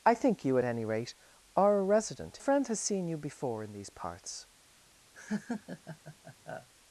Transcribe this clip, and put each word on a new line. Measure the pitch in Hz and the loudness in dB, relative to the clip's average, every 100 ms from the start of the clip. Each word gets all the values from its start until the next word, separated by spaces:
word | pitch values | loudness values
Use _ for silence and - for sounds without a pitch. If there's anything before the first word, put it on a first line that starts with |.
"I | 220 | 4
think | 233 269 196 | 6 4 4
you, | 135 127 | 4 4
at | |
any | 123 117 | 2 0
rate, | 110 110 120 - - - _ - | -2 -2 -4 -12 -20 -20 _ 4
are | 202 202 | 4 4
a | |
resident?" | 190 214 220 135 82 - | 4 2 2 -10 -12 -6
friend | - 277 254 | 0 2 2
has | 220 | -4
seen | - 196 175 | -2 -2 -2
you | 160 | -4
before | 147 - 135 110 | -8 -6 -4 -4
in | 107 | -6
these | 101 98 | -10 -14
parts." | - 90 87 - - - _ _ - - - _ - - 214 - 220 - 175 - 156 - - - - - 123 - _ _ | -10 -10 -10 -12 -14 -16 _ _ -20 -20 -20 _ -20 -8 -8 -6 -10 -8 -16 -14 -18 -20 -20 -20 -20 -14 -14 -14 _ _